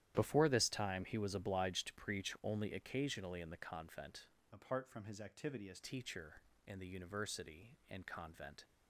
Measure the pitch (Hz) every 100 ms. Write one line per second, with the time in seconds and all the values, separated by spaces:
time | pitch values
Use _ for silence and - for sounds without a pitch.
0 | _ - - 143 156 123 - - 101 95
1 | 95 113 101 95 101 95 95 90 - -
2 | - 101 - - 101 107 107 95 - 131
3 | 143 117 92 90 82 85 - 82 80 -
4 | 71 - - _ _ 101 - 131 127 117
5 | 107 101 101 - 151 127 98 92 - 131
6 | - 92 78 - - - - 95 92 92
7 | 87 101 107 - 80 78 110 143 - 98
8 | 87 - 82 85 73 73 - _